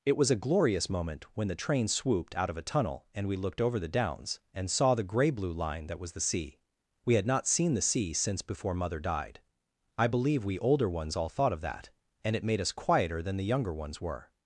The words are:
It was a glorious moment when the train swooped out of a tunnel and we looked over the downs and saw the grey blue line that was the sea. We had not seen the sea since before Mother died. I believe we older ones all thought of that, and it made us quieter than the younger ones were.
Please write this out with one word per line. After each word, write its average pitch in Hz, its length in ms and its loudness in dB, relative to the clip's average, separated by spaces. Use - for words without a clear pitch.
It 139 140 2
was 135 140 4
a 110 140 2
glorious 131 440 4
moment 82 360 -2
when 107 100 0
the 92 60 0
train 123 340 0
swooped 101 480 0
out 90 140 0
of 80 80 -6
a 82 60 -8
tunnel 82 500 -2
and 101 140 -4
we 98 80 0
looked 95 260 -4
over 120 180 2
the 82 140 -4
downs 98 460 -2
and 92 200 -4
saw 131 240 4
the 110 80 -4
grey 117 260 2
blue 101 220 -2
line 80 340 -4
that 82 140 -8
was 87 140 -10
the 80 120 -6
sea. 80 340 -4
We 120 80 4
had 101 140 4
not 131 180 0
seen 170 300 2
the 95 80 2
sea 95 300 0
since - 280 -2
before 98 320 -4
Mother 87 260 -2
died. 76 420 -4
I 117 80 4
believe 127 360 2
we 98 140 0
older 131 320 4
ones 80 260 -2
all 82 140 0
thought 135 240 0
of 78 80 -6
that, - 300 -8
and 110 120 0
it 95 80 -2
made 110 180 0
us 87 100 -2
quieter 85 500 0
than 95 160 -4
the 95 80 -2
younger 107 300 0
ones 76 260 -8
were. 76 300 -6